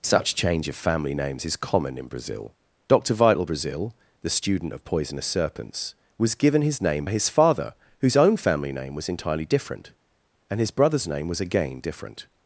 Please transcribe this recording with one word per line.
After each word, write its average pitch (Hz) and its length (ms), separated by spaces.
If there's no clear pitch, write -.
Such - 320
change 82 320
of 78 80
family 78 380
names 69 320
is 80 100
common 69 420
in 64 100
Brazil. 57 480
Doctor - 260
Vital 110 320
Brazil, 80 520
the 82 80
student 90 420
of 67 120
poisonous 71 420
serpents, - 680
was 110 200
given 147 260
his 147 180
name 76 280
his 107 200
father, 151 440
whose 131 160
own 185 200
family 71 360
name 67 220
was 76 140
entirely 80 360
different; 67 480
and 104 80
his 110 140
brother's 143 340
name 76 220
was 85 100
again 87 400
different. - 480